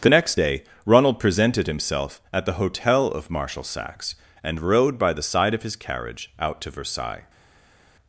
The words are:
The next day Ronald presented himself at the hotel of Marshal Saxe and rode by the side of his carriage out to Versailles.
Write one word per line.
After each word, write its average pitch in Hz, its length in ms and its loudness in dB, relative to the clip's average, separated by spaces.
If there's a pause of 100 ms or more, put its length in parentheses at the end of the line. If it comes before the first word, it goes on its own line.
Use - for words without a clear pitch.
The - 80 6
next 156 300 4
day 71 280 0 (240)
Ronald 123 340 6
presented 107 480 2
himself 73 520 -4 (120)
at 95 140 -2
the 90 80 -2
hotel 117 540 0
of - 220 -6
Marshal 71 340 -6
Saxe - 520 -10 (260)
and 80 180 -4
rode 117 380 4
by 90 160 2
the 76 80 -6
side 95 320 0
of 110 80 -6
his 110 140 -10
carriage 60 640 -10
out 78 240 -4
to - 80 -10
Versailles. 65 540 -10 (840)